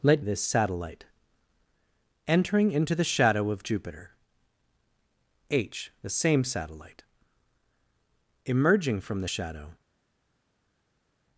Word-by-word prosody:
Let 145 +1 +5
This 105 -8 -3
Satellite 90 -7 -2 1.2
entering 205 +6 +3
into 160 +1 0
the 175 - +1
shadow 110 -10 +3
of 100 -2 -6
Jupiter, 105 -3 -7 1.4
H - - -3
the - - -10
same 145 - +3
Satellite 80 -11 -8 1.4
emerging 135 - +3
from 100 0 -6
the 95 - -4
shadow. 80 -3 -7
110 Hz, 90 wpm, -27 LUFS, 95-155 Hz, 1.4 s, Let